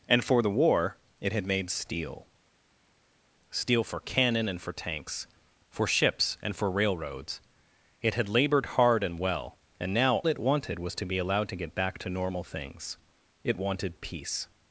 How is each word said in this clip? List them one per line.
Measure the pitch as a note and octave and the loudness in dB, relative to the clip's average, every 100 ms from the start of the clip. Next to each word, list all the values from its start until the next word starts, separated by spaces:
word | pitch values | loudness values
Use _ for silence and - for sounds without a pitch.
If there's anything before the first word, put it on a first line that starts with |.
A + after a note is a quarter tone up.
| - | 4
And | A#2+ | 4
for | - B2 | 6 4
the | G#2+ | 4
war | G2+ D#3+ F#2 F2+ - _ _ | 4 4 4 2 -4 _ _
it | G2+ | -2
had | A2 | -2
made | F#2+ F#2+ F#2 | 0 -2 -2
steel, | - - E2+ D2+ - - _ _ _ _ _ _ _ _ _ _ _ _ | -6 -4 -4 -4 -8 -16 _ _ _ _ _ _ _ _ _ _ _ _
steel | - - A#2 | -6 2 2
for | A2 E2+ | 2 -4
cannon | - - B2 A#2 A2 | 0 2 4 2 0
and | F2+ | -2
for | - | -6
tanks, | - E2+ D#2 - - - _ _ _ _ | -6 -6 -6 -8 -10 -12 _ _ _ _
for | - G#2 | -2 0
ships | - C#3 - - - | 4 2 2 -4 -2
and | G2 G2+ | -6 -2
for | G2+ | 0
railroads. | F#2 G#2+ F2+ D2+ C2+ C2 - _ _ _ _ _ _ | 2 2 0 -4 -8 -10 -14 _ _ _ _ _ _
It | A2+ A2+ | 0 0
had | G2+ | 2
labored | A2 C#3+ C#3+ B2 - | 2 4 2 2 4
hard | A#2+ A2+ | 6 4
and | F#2+ E2+ | 0 0
well, | F#2 D#2+ A#1+ - _ _ | -2 -2 -6 -12 _ _
and | - | -2
now | G#2 C3 A2 E3 | 2 2 2 0
it | D3 | 0
wanted | B2 C#3+ - F2 | 0 0 -2 -6
was | F2 - | -4 -4
to | F#2 | -2
be | F#2 | -2
allowed | F#2 G2+ G#2+ | 0 0 0
to | F2+ | -4
get | E2 | -4
back | - F#2 - | -2 -2 -4
to | G2 | -6
normal | F#2 F#2 F2+ | -2 -2 -4
things. | E2+ - C#2 - - - _ _ _ _ | -6 -8 -8 -12 -14 -14 _ _ _ _
It | - G#2+ | -4 -2
wanted | G2 F#2 F#2 - | -2 -2 -4 -6
peace. | - E2 - - - _ _ | -10 -8 -6 -8 -10 _ _